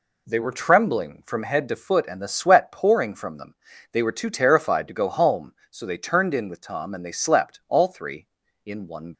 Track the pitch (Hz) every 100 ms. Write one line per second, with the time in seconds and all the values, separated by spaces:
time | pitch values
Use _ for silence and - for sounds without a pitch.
0 | _ _ - 113 117 123 - 185 220 113
1 | 78 80 - 113 107 143 127 113 - 185
2 | - 95 98 - 175 185 - - 196 220
3 | 117 98 98 76 - _ _ - _ 117
4 | 113 - 226 - 131 151 - 80 78 -
5 | 98 - 165 101 73 _ _ - 107 87
6 | - 175 190 139 101 85 - 87 85 95
7 | 87 - - 143 - - _ 139 185 -
8 | 76 73 _ _ _ _ 104 104 90 80
9 | 82